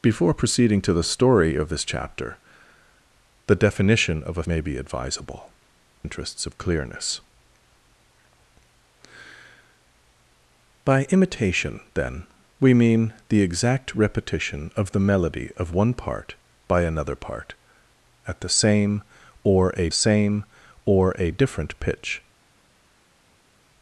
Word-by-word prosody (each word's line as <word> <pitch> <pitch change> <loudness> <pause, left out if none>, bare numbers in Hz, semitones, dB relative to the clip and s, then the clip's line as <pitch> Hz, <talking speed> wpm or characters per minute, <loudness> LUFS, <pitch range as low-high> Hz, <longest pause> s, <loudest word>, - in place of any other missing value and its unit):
Before 115 +6 +3
proceeding 120 -5 +3
to 95 - +2
the 85 0 +1
story 125 -6 +4
of 75 0 -2
this - - -3
chapter, - - -7 1.1
the - - +5
definition 100 -6 +3
of 80 - -8
a 85 - -3
may 85 -2 -1
be - - -6
advisable, 60 +1 -8 0.5
interests - - -8
of - - -14
clearness. 80 -8 -3 3.6
By 135 0 +3
"imitation," 180 - +1
then, 60 +1 -5 0.3
we 130 -1 +7
mean 115 -2 +4 0.2
the 105 - +4
exact 120 +9 0
repetition 90 -7 -2
of 100 -5 -2
the 105 - 0
melody 95 -4 0
of 85 -1 -6
one 105 +7 +2
part - - -9 0.3
by 90 0 +3
another 80 -4 -3
part, - - -12 0.7
at - - -9
the - - -8
same 105 -1 +4 0.4
or 95 -2 +4
a 85 -3 0
same 105 -1 +3 0.4
or 95 -2 +4
a 85 -2 0
different 80 - -2
pitch. - - -5
100 Hz, 115 wpm, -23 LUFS, 85-115 Hz, 3.6 s, we